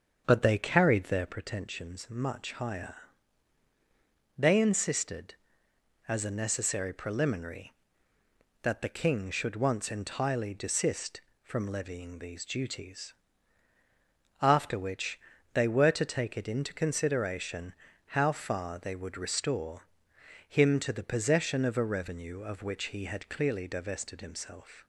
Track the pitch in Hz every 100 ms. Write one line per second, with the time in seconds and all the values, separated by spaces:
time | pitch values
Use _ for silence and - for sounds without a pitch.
0 | _ _ - 117 117 107 - 170 180 107
1 | 92 95 87 - - 104 85 - 87 90
2 | - 117 135 - - - 123 95 82 -
3 | - _ _ _ _ _ _ _ _ _
4 | _ _ _ - 143 208 220 190 - 143
5 | - 85 90 - _ _ _ _ _ _
6 | - 113 104 101 107 - 110 104 95 87
7 | 107 110 151 95 85 85 - _ _ _
8 | _ _ _ _ _ _ 120 110 110 -
9 | 165 120 95 - 117 107 135 113 - 107
10 | 95 - 135 127 104 101 95 - 165 -
11 | - - _ _ _ 123 101 98 92 87
12 | 87 87 87 82 - 120 127 - 92 92
13 | - _ _ _ _ _ _ _ _ _
14 | _ _ _ _ 139 143 - 104 95 95
15 | - - - - _ 131 117 117 151 160
16 | 160 - 117 - 107 120 143 - 160 143
17 | 151 135 101 92 - 87 87 - - _
18 | _ 143 147 147 - 101 87 87 98 92
19 | 92 92 90 - 147 120 80 85 - _
20 | _ _ - - _ 147 143 143 - 110
21 | - 120 110 160 - 135 131 117 110 101
22 | 92 85 85 90 107 98 101 95 - 104
23 | 90 101 - - 147 104 90 90 92 92
24 | - 92 87 78 - 92 - -